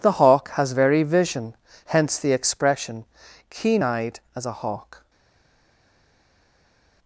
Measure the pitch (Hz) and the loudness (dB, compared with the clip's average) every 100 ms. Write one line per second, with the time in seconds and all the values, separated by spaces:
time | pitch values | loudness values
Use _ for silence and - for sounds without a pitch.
0 | 214 - 139 139 - - 139 127 135 156 | 0 4 6 6 2 -4 -2 2 2 2
1 | 151 180 175 139 113 - _ - - 160 | 2 0 0 -6 -10 -16 _ -20 -2 0
2 | 151 - 147 127 - - 143 135 - 113 | 0 -2 -2 0 -2 0 0 0 -6 -14
3 | - _ - - _ - 220 220 127 117 | -18 _ -20 -20 _ -4 0 0 0 -2
4 | 113 - _ 127 123 107 113 104 _ - | -6 -10 _ -12 -10 -8 -8 -8 _ -20
5 | _ _ _ _ _ _ _ _ _ _ | _ _ _ _ _ _ _ _ _ _
6 | _ _ _ _ _ _ _ _ _ _ | _ _ _ _ _ _ _ _ _ _